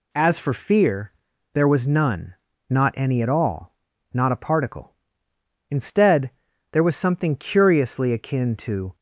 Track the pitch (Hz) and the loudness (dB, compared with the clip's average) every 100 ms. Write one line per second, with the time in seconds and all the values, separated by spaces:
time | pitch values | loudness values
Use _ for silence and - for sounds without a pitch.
0 | _ 147 160 165 - 123 - 214 156 98 | _ 0 0 0 -4 -6 0 2 2 0
1 | 107 _ _ _ _ 147 143 143 131 151 | -8 _ _ _ _ 0 2 2 2 0
2 | 147 90 87 - _ _ _ 131 135 - | 0 -2 -8 -18 _ _ _ 0 0 0
3 | 135 127 113 151 143 80 92 _ _ _ | -2 0 0 0 -2 -4 -14 _ _ _
4 | _ 127 131 123 - 160 131 - - _ | _ -2 -2 -2 -2 -2 -2 -10 -18 _
5 | _ _ _ _ _ _ _ 139 - - | _ _ _ _ _ _ _ -6 -2 2
6 | 202 156 127 _ _ _ _ 156 165 151 | 4 4 -2 _ _ _ _ 0 0 0
7 | 180 180 165 139 - 196 196 160 127 - | -2 -2 -2 -4 -2 2 4 4 0 -2
8 | 127 117 - 135 123 110 - 101 92 - | -2 -2 -4 -4 -2 -4 -4 -6 -6 -12